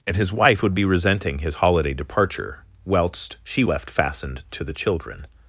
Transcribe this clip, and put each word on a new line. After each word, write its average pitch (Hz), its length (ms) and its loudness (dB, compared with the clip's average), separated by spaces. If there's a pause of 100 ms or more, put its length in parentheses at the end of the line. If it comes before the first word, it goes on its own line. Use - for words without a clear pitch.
And 92 80 -2
his 98 180 0
wife 110 300 4
would 101 100 2
be 101 120 2
resenting 92 540 2
his 76 160 -4
holiday 82 380 2
departure, - 680 -2 (220)
whilst 90 580 0
she - 240 0
left 73 220 -2
fastened 71 600 -2
to - 120 -8
the 67 100 -6
children. - 540 -4 (220)